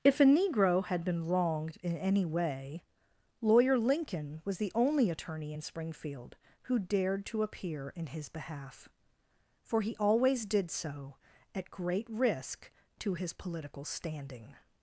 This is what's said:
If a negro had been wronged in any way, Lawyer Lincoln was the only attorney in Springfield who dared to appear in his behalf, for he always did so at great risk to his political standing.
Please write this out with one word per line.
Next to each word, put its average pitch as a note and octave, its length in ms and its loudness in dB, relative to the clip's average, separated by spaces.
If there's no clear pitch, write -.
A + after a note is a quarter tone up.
If C#4 160 6
a C#4+ 40 8
negro C4 600 6
had E3+ 220 -2
been E3+ 220 0
wronged E3 560 0
in E3+ 120 0
any F#3+ 300 2
way, D3+ 580 -2
Lawyer A#3+ 380 6
Lincoln G#3+ 640 -2
was G3 140 -4
the G#3 160 -2
only B3+ 380 4
attorney D#3 420 -8
in D3+ 80 -8
Springfield D3 800 -8
who B3 160 -2
dared F#3+ 460 0
to G#3+ 180 -2
appear D#3 540 -6
in E3 100 -6
his D3 220 -10
behalf, C#3+ 580 -12
for A3 200 0
he G#3 180 -4
always A#3 460 4
did G3 260 0
so C#3+ 460 -10
at F#3 160 -6
great F3+ 400 -4
risk G#3+ 600 -2
to F#3 160 -2
his E3+ 180 -4
political D3+ 520 -10
standing. C#3 680 -10